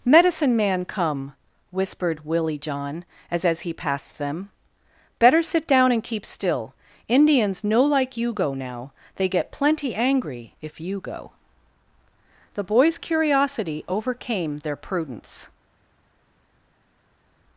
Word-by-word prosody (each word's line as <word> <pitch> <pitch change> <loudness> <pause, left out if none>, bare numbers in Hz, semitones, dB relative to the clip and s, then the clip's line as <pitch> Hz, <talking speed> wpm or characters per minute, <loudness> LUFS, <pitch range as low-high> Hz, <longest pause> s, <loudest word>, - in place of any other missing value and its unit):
"Medicine 315 -2 +6
man 195 -5 +1
come," 150 -8 -3 0.3
whispered 180 -4 -3
Willie 160 -1 -1
John, 145 +2 -6 0.2
as 175 +1 -2
as 170 -1 +2
he 170 - -4
passed 140 -3 -5
them. 155 +7 -5 0.7
"Better 260 +8 +7
sit 325 -1 -1
down 255 -2 +6
and 230 -3 +1
keep 225 -4 -5
still. - - -3 0.3
Indians 250 -7 +4
no 220 +4 +4
like 270 -3 +1
you 235 0 -1
go 185 -10 -1
now. 125 0 -8 0.2
They 190 -1 +1
get 185 -1 -1
plenty 290 -3 0
angry 225 - -1
if 155 0 -12
you 190 +3 -5
go." - - -10 1.2
The 205 - -3
boys' 260 - +4
curiosity 280 - 0
overcame 210 -6 -3
their 150 -1 -4
prudence. 160 - -7
195 Hz, 125 wpm, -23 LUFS, 155-255 Hz, 1.2 s, Better